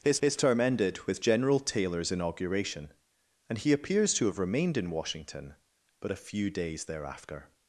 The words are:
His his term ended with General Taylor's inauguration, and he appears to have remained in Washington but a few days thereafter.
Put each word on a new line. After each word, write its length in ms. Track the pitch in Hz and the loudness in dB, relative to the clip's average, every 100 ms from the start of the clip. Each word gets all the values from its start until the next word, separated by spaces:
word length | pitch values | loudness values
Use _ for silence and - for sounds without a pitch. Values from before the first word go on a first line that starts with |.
His 160 | 147 139 | 2 4
his 160 | 147 | 2
term 240 | - 143 117 | 4 4 6
ended 400 | 127 120 95 92 | 4 4 2 0
with 200 | - 95 | -4 0
General 400 | - 110 131 139 | 4 4 4 2
Taylor's 520 | 139 113 92 85 85 | 2 0 0 0 -2
inauguration, 800 | 90 85 85 90 98 98 78 73 _ _ _ _ _ _ | -2 -2 -2 -2 -2 -2 -8 -14 _ _ _ _ _ _
and 100 | 117 | -2
he 140 | 147 | 2
appears 400 | 143 - 196 202 | 2 2 2 2
to 120 | - 110 | 2 0
have 120 | 90 | 0
remained 380 | 90 123 175 135 | 0 0 0 0
in 140 | 87 | -2
Washington 640 | 80 - 78 76 76 69 - _ _ _ _ | -4 -6 -8 -10 -12 -14 -18 _ _ _ _
but 100 | 101 | -6
a 40 | |
few 360 | 95 - 104 101 | -6 -6 -2 -2
days 340 | 92 85 78 | -2 -4 -6
thereafter. 640 | - 80 73 67 - 73 - _ | -8 -8 -8 -12 -12 -14 -14 _